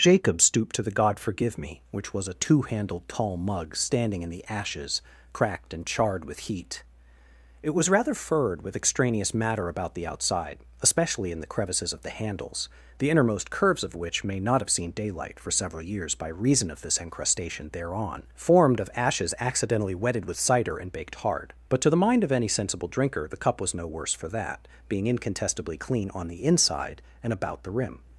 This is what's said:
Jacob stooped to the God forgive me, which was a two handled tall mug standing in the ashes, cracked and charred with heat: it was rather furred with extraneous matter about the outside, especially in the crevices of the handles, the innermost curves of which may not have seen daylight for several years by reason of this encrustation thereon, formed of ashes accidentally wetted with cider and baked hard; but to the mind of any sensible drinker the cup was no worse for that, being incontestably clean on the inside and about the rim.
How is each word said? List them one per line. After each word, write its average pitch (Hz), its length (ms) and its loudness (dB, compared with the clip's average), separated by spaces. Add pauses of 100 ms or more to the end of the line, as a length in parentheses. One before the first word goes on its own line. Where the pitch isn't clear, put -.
Jacob 175 400 6
stooped - 340 4
to - 60 0
the - 80 -4
God 104 300 4
forgive 113 400 -2
me, - 320 -12
which 101 200 -6
was 95 160 -4
a 92 60 -8
two 147 300 6
handled 101 440 -4
tall 101 300 -2
mug 87 380 -4
standing 107 480 0
in 85 80 -8
the 90 180 -12
ashes, 98 500 -6 (320)
cracked - 440 -2
and 85 100 -8
charred 101 400 0
with - 240 -12
heat: - 320 -6 (800)
it 151 140 -2
was 170 120 4
rather 214 280 4
furred 113 480 0
with 101 120 -8
extraneous 117 560 2
matter 110 380 0
about 85 240 -4
the 85 140 -6
outside, 80 500 -2 (240)
especially 117 500 2
in 82 80 -6
the 76 60 -8
crevices 90 480 -2
of 80 80 -12
the - 80 -10
handles, - 580 -6 (300)
the 139 140 0
innermost 117 400 4
curves 190 320 2
of - 100 -8
which 85 300 -4
may 98 160 -4
not 120 200 2
have 98 120 -2
seen 85 180 0
daylight 92 500 -6
for 87 120 -6
several 82 340 -2
years 90 300 -4
by 82 140 -8
reason 104 420 2
of - 100 -14
this - 160 -2
encrustation 82 760 -4
thereon, 87 520 -6 (100)
formed 156 460 6
of 98 160 -4
ashes 120 440 0
accidentally 110 540 0
wetted 107 320 -2
with 87 140 -6
cider 113 400 2
and 90 120 -10
baked - 300 -12
hard; 98 320 -2 (160)
but 131 100 2
to 156 120 6
the 170 120 4
mind 226 220 4
of 139 80 0
any 120 160 2
sensible 92 400 -2
drinker 123 420 -2
the - 120 -10
cup - 180 2
was 95 140 -4
no 85 120 -6
worse 78 280 -6
for 80 160 -8
that, 104 360 -6 (220)
being 101 200 0
incontestably 95 680 -2
clean 101 380 -2
on 87 140 -6
the 85 140 -10
inside 131 600 2 (200)
and 113 120 0
about 80 300 -4
the 95 60 -8
rim. 107 300 -4 (180)